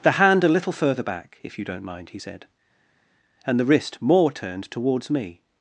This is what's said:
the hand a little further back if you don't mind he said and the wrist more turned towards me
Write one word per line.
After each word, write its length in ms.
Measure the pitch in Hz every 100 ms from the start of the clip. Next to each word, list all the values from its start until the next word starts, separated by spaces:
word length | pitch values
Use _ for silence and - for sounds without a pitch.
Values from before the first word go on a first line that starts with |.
the 80 | -
hand 320 | 165 196 190
a 60 | 170
little 220 | 170 180
further 320 | - 147 123
back 340 | 110 90 - -
if 160 | - -
you 60 |
don't 180 | 101 92
mind 260 | 95 90 85
he 100 | 101
said 280 | - 92 - _ _ _ _ _ _ _ _ _
and 140 | - 123
the 60 |
wrist 360 | 127 147 - -
more 300 | 120 185 156
turned 400 | - 95 92 -
towards 400 | 117 127 127 -
me 300 | 147 95 87 _ _